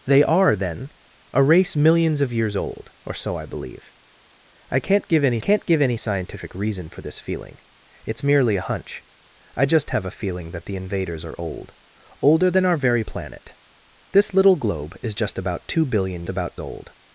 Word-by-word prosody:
"They 140 +1 +6
are, 175 - +4
then, 95 - -5 0.4
a 135 - +4
race 165 +6 +5
millions 160 0 +4
of 130 -4 0
years 110 -3 0
old - - -5
or - - -6
so - - -2
I - - -7
believe. - - -11 0.8
I 130 - +2
can't 200 +8 +1
give 160 -3 +3
any 120 -4 +2
can't 205 - +1
give 165 -4 +3
any 125 -4 +2
scientific 100 -5 -4
reason 95 -4 -4
for - - -12
this - - -7
feeling; - - -8 0.4
it's 110 +5 -4
merely 140 -7 +4
a 90 - -2
hunch. - - -6 0.5
I 135 - +3
just 155 0 +2
have 95 - -1
a 95 - -8
feeling 90 -5 -5
that 85 -1 -9
the 100 - -6
invaders 95 -3 -4
are 80 - -9
old, 85 -1 -8 0.5
older 160 +6 +5
than 185 +1 +3
our 175 -3 +3
very 120 -4 +2
planet! - - -10 0.6
This 200 0 +5
little 190 -1 +7
globe 85 - -4
is 110 -3 -4
just 105 -1 -2
about 90 -2 -4
two 160 -1 +2
billion 95 -8 -2
about 90 -2 -4
old. - - -10
120 Hz, 190 wpm, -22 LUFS, 95-155 Hz, 0.8 s, little